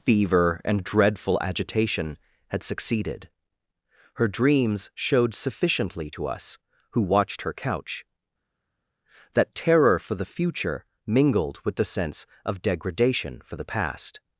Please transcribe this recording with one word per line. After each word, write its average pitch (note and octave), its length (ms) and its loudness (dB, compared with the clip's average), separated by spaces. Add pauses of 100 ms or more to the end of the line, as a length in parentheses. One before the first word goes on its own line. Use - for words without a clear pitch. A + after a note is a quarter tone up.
Fever F2+ 640 4
and G2+ 180 0
dreadful G2+ 580 2
agitation F#2 760 -2 (300)
had G2 160 -6
succeeded. - 680 -4 (880)
Her A#2+ 120 2
dreams A#2 680 2
showed A#2+ 400 2
sufficiently G#2 760 -2
to D2+ 180 -6
us, - 300 -6 (340)
who A#2 120 2
watched G2 400 2
her D#2+ 100 -4
couch, - 520 -8 (1300)
that - 200 0
terror C#3+ 460 4
for - 160 -6
the F#2 100 -6
future F#2+ 600 -4 (220)
mingled G#2+ 580 2
with G#2 120 -2
the A2 80 2
sense - 420 -4 (180)
of G2 160 -4
degradation F2+ 840 -2
for - 120 -12
the D2 100 -8
past. - 560 -6 (180)